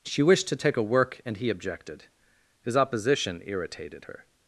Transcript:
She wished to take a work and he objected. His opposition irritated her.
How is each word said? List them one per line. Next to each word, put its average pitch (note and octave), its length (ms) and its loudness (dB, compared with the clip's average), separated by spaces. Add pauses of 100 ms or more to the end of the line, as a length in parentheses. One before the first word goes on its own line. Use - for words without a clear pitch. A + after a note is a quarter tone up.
She - 180 0
wished F3+ 240 6
to - 80 -2
take C#3+ 220 0
a A#2 60 0
work B2 420 2
and A2 120 -6
he A#2+ 120 -2
objected. F2 560 -6 (580)
His B2 140 0
opposition A#2 680 0
irritated D#2+ 600 -8
her. - 220 -16 (220)